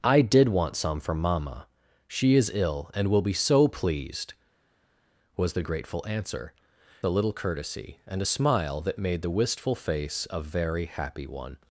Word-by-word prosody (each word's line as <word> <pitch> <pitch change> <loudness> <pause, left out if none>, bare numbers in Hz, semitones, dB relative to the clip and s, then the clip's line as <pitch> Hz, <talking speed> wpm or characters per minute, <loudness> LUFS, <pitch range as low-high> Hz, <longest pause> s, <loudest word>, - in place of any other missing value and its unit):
I 145 +2 +7
did 135 +1 +7
want 90 -7 0
some 75 -1 0
for 80 - -4
mamma. 80 -5 -3 0.4
She 130 +1 +4
is 130 -6 +5
ill, 75 -8 -2
and 100 -1 0
will 105 0 +5
be 100 -1 -1
so 145 +7 +6
pleased," 80 - -4 1.0
was 90 -2 0
the 90 - -2
grateful 80 +1 -6
answer, 105 -2 -6 0.5
a - - +1
little 105 +4 +1
courtesy, 85 -8 -6
and 95 0 -5
a - - -2
smile 95 - +2
that 85 - -4
made 90 -4 -2
the 85 - -2
wistful 120 +5 0
face 75 -8 -3
a 85 - -5
very 85 +2 -3
happy 80 -4 -8
one. 65 -2 -11
90 Hz, 170 wpm, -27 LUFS, 80-105 Hz, 1.0 s, I